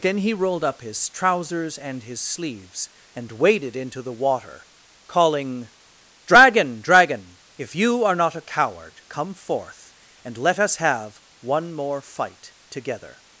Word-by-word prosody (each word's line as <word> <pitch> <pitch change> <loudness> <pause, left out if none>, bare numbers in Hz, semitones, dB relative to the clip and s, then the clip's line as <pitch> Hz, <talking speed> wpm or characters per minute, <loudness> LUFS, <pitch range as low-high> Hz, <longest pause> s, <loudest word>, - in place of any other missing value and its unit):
Then 190 +1 0
he 210 +3 -1
rolled 185 -5 -2
up 135 -3 -3
his 115 -1 -1
trousers 170 -4 -2
and 135 -3 -11
his 120 +1 -5
sleeves, 105 - -5 0.3
and 120 -2 -12
waded 130 - +1
into 130 0 -9
the 130 0 -10
water, 130 -3 -3 0.4
calling: 140 -9 0 0.6
"Dragon! 225 - +8
dragon! 150 - +4 0.2
if - - -11
you 235 +5 +2
are 195 -4 +3
not 170 -2 0
a 165 - -10
coward, - - -4
come 150 +7 -7
forth, - - -9 0.3
and 120 -2 -13
let 175 +9 +1
us 205 0 +2
have 110 -10 -2 0.2
one 155 +7 -3
more 140 -2 -6
fight - - -10 0.2
together." - - -11
145 Hz, 150 wpm, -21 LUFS, 125-180 Hz, 0.6 s, Dragon